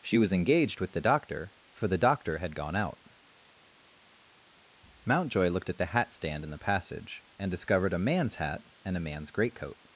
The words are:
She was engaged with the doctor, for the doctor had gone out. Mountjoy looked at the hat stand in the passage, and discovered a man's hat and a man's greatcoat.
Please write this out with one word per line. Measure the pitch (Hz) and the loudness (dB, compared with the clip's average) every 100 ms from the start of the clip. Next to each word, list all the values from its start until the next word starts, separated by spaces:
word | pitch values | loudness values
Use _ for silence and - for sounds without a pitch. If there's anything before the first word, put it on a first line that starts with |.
She | - 123 | 2 4
was | 104 | 4
engaged | 92 87 165 131 - | 4 4 4 2 -2
with | 92 | -4
the | 85 | 0
doctor, | 85 147 - 76 82 - - | 2 2 0 -10 -10 -16 -20
for | - 104 | -4 0
the | 92 | 4
doctor | 120 143 - 78 | 4 2 -2 -4
had | 85 | -4
gone | 73 73 | -6 -4
out. | 92 92 - - - - - - - - _ - - - - - - - - - - - - | -2 -2 -6 -20 -20 -20 -20 -20 -20 -20 _ -20 -20 -20 -20 -20 -20 -20 -20 -20 -20 -20 -10
Mountjoy | 110 151 190 101 90 | 0 2 2 2 2
looked | 90 - | 2 -4
at | - | -4
the | 90 | 0
hat | 120 113 | 0 0
stand | - 78 76 | -4 -6 -6
in | 76 | -8
the | 76 | -6
passage, | - 98 - - - - - - | -2 -2 -2 -12 -12 -16 -18 -8
and | 98 | -4
discovered | 90 - 98 95 | -4 2 2 2
a | 85 | 0
man's | 104 180 131 | 0 0 -2
hat | - 76 78 - - | -2 -4 -4 -12 -12
and | 98 | -6
a | 90 | -4
man's | 80 73 76 | -4 -8 -6
greatcoat. | - 120 - 71 - - | -2 -2 -2 -12 -12 -20